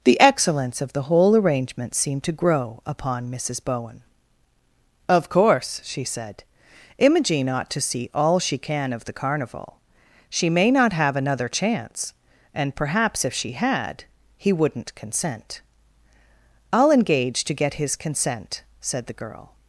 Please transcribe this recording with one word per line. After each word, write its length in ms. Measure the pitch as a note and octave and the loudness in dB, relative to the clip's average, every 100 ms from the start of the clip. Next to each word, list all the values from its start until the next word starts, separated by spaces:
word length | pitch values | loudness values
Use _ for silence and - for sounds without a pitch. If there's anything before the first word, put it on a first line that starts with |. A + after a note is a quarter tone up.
The 160 | - - | 6 8
excellence 640 | C#4 C4+ - D3 B2+ - | 6 6 0 0 -2 -6
of 120 | C#3 | -6
the 100 | C#3+ | -6
whole 320 | C3+ E3+ F#3+ | 2 6 6
arrangement 580 | A3 F#3 C#3 B2+ - B2 | 6 4 0 -2 -6 -6
seemed 300 | - D3+ C#3 | -4 -2 -4
to 80 | - | -4
grow 500 | D#3 F3 D3+ A#2+ A2+ - | 0 2 2 -2 -10 -10
upon 420 | C#3+ C3+ B2 B2 | -8 -6 -4 -6
Missus 300 | B2 - B2 | -8 -8 -6
Bowen. 420 | - B2 A#2 A#2 _ _ _ _ _ _ _ _ _ _ - | -4 -6 -6 -16 _ _ _ _ _ _ _ _ _ _ 2
"Of 180 | F3 - | 2 4
course," 540 | F3 A3 C3+ - - | 4 6 4 0 -12
she 220 | - - B2+ | -10 -8 -8
said, 400 | - A2 - _ _ _ - - - | -8 -10 -14 _ _ _ -20 -20 2
"Imogene 500 | C4+ E4 B3 D3+ C3 | 4 4 2 0 0
ought 200 | B2+ - | -2 -4
to 100 | D3 | -6
see 280 | - B2 A#2+ | -4 -6 -4
all 260 | - D#3 F3+ | 0 2 2
she 180 | - C3+ | 0 -4
can 360 | - D3+ C3+ | -4 -4 -4
of 100 | A#2+ | -6
the 100 | - | -8
Carnival. 640 | - C3+ D3 B2 - - _ _ _ _ _ _ | -8 -4 -4 -6 -10 -16 _ _ _ _ _ _
She 200 | - E3+ | -2 0
may 220 | E3+ G#3+ | 2 4
not 220 | C4+ A#3 | 4 2
have 240 | E3+ C#3+ C#3 | 2 0 0
another 320 | C#3 C3 B2 | -2 -2 -2
chance, 640 | - G3+ G3 A2 - - _ _ _ _ | -2 -2 -2 -6 -10 -12 _ _ _ _
and 240 | - C#3 - | -6 -6 -4
perhaps 480 | C#3+ G3 A3 - C3 | -2 0 0 -2 -4
if 80 | |
she 180 | - - | -4 -8
had, 540 | A#2+ A#3+ F#3+ G#2+ - - _ _ _ | -4 -2 -2 -4 -10 -20 _ _ _
he 160 | G3+ | 0
wouldn't 420 | F3 D3+ A#2+ - - | 2 2 0 -12 -14
consent." 680 | G#2+ - E3 A2+ _ - _ _ _ _ _ _ _ _ _ _ _ | -8 -6 -6 -8 _ -18 _ _ _ _ _ _ _ _ _ _ _
"I'll 200 | A3 D4 | 4 6
engage 520 | C#4 G3+ C#3 B2 B2 | 6 4 2 2 -4
to 100 | - | -6
get 200 | C#3+ C#3+ | -2 -2
his 240 | - C#3+ - | -2 -6 -4
consent," 680 | D#3+ C#3+ D3 A#2 - - _ _ | -6 -4 -4 -4 -10 -16 _ _
said 280 | - C3 A#2 | -6 -6 -8
the 120 | A2 | -10
girl. 320 | A2+ - F#2+ _ | -12 -12 -18 _